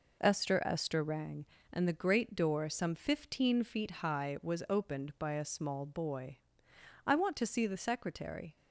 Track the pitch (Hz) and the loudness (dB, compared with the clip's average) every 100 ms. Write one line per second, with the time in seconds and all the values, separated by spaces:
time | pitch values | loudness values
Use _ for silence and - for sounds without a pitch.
0 | _ _ 202 202 - 190 - 156 - 160 | _ _ 4 4 2 2 2 -2 0 -2
1 | 151 156 156 147 147 - _ - 175 160 | 0 -4 -6 -8 -12 -20 _ 0 0 2
2 | 180 214 240 190 160 151 156 - 170 165 | 4 4 2 0 2 2 -2 -2 -2 0
3 | - 294 - - 254 240 220 220 214 175 | 0 0 -2 2 4 4 2 -2 -4 -4
4 | 165 147 143 143 165 170 - 202 202 139 | -2 0 -2 -4 -2 -2 2 0 2 -4
5 | 143 - 151 147 151 - 147 139 143 156 | -6 -4 -2 -2 -4 -4 -4 -4 -6 -4
6 | 160 135 131 135 _ _ _ - - - | -2 -2 -6 -14 _ _ _ -20 -20 -6
7 | - 294 392 302 233 - 220 190 - 247 | 2 2 2 0 -2 0 0 -2 -2 -2
8 | 180 - - - 170 _ _ | -4 -8 -8 -8 -10 _ _